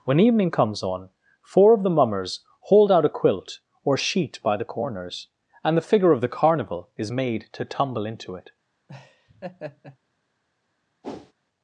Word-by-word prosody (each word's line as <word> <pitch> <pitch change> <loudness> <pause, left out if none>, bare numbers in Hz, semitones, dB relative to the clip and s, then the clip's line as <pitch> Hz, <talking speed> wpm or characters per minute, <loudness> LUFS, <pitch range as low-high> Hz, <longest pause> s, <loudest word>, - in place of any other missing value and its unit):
When 130 +5 +1
evening 215 -3 +4
comes 105 - -1
on, 95 -1 -7 0.3
four 205 +5 +6
of 210 - -5
the 195 - +1
mummers 100 - -1 0.2
hold 205 +1 +5
out 165 -5 +5
a - - +3
quilt - - -2 0.2
or - - +1
sheet - - -2
by - - -1
the - - -7
corners, 90 -1 -9 0.4
and 155 +1 +1
the 160 -1 -2
figure 190 -6 +4
of 145 - +2
the 125 - 0
Carnival 155 +5 -1
is 110 -2 -7
made 120 -3 -5
to - - -8
tumble 125 -6 -4
into 110 -4 -11
it. 90 - -19
135 Hz, 150 wpm, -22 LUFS, -, 0.4 s, four